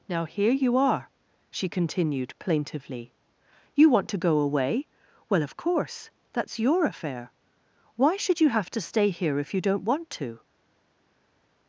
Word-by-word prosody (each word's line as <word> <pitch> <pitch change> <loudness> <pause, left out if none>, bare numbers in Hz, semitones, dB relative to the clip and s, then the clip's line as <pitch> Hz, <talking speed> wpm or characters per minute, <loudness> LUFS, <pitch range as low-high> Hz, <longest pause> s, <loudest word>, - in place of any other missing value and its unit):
"Now 170 -3 -2
here 205 +7 +1
you 255 -2 +2
are," 270 +1 +2 0.4
she 185 - -3
continued 160 -7 -2
plaintively. 140 -7 -4 0.6
"You 305 +2 +9
want 220 -7 +3
to 205 - -2
go 165 -4 +2
away. 145 - 0 0.4
Well, 185 -7 +3
of 145 - -9
course, 450 +7 -2 0.2
that's - - -4
your 305 +10 +3
affair. 130 - -6 0.6
Why 290 - +3
should 365 -4 0
you 310 - +7
have 220 -8 -1
to 225 - -3
stay 205 +3 +1
here 170 -6 -2
if 145 +5 -4
you 190 - 0
don't 195 -1 0
want 280 - -1
to? 115 -6 -7
195 Hz, 155 wpm, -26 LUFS, -, 0.6 s, You